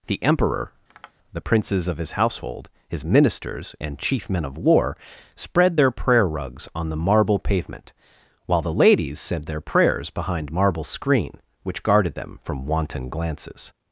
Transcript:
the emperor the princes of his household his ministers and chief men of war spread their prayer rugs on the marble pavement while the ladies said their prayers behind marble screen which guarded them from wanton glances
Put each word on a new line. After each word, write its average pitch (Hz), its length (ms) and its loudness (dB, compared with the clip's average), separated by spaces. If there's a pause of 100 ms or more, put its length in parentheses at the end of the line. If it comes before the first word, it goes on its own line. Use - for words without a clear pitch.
the 95 160 -2
emperor 95 500 0 (600)
the 85 80 -4
princes 101 480 0
of 80 120 -2
his 82 140 -6
household 64 560 -4 (180)
his 76 180 -6
ministers 85 720 2
and 73 200 -8
chief - 300 -4
men 87 160 -2
of 67 120 -8
war 92 400 2 (380)
spread 175 420 2
their 139 160 4
prayer 120 360 4
rugs 71 480 -6
on 82 160 -2
the 78 60 -2
marble 101 420 4
pavement - 540 -2 (540)
while 87 160 2
the 80 120 -2
ladies 98 460 4
said 80 240 -2
their 78 160 -4
prayers 120 500 0
behind 82 400 -4
marble 85 340 2
screen - 560 -2 (220)
which - 200 -6
guarded 101 340 2
them 50 280 -12
from 67 240 -6
wanton 73 440 -2
glances 80 640 -6 (200)